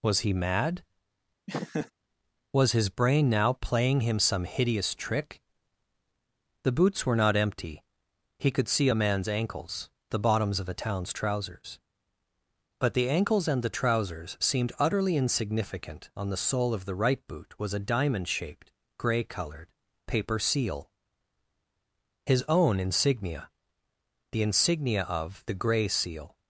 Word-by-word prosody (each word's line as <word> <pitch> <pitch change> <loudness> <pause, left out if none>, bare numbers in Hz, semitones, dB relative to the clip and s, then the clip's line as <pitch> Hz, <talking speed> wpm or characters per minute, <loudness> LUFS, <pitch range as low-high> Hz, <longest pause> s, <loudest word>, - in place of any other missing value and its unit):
Was 105 -2 +3
he 105 -3 0
mad! 95 - -1 1.7
Was 135 -3 +4
his 110 -4 +2
brain 130 +7 +3
now 110 +3 +3
playing 130 +1 +1
him 115 -2 0
some 95 -1 +4
hideous 115 0 0
trick! - - -5 1.2
The 130 - +2
boots 185 +3 +3
were 125 -2 +2
not 105 -1 +4
empty, 95 -7 -3 0.5
he 140 - +1
could 130 - 0
see 140 -3 +4
a 130 - +4
man's 100 -2 +1
ankles, 110 +1 -4 0.2
the 110 - -1
bottoms 110 -2 +2
of 95 -2 -6
a 90 - -4
town's 95 -3 -4
trousers; 105 -2 -5 1.0
but - - +1
the 125 0 +2
ankles 195 - +2
and 140 -6 0
the 115 - -1
trousers 100 -10 -1
seemed 125 -3 +2
utterly 195 -4 +2
insignificant 110 -5 -2
on 100 0 -5
the 95 -1 -2
sole 125 +1 +1
of 95 -4 -6
the 95 -1 -6
right 120 +7 +1
boot - - -14
was 105 -1 -3
a 100 - -2
diamond 120 -2 0
shaped, 85 -3 -5 0.3
gray 115 0 +1
coloured, 80 -6 -10 0.4
paper 110 0 -1
seal! 105 - 0 1.3
His 130 -1 +3
own 155 - +4
insignia 95 - 0 0.8
the 110 - 0
insignia 110 - +3
of 85 +2 -6
the - - -3
Gray 110 +2 +1
Seal! 80 -5 -2
110 Hz, 140 wpm, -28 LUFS, 95-125 Hz, 1.7 s, Was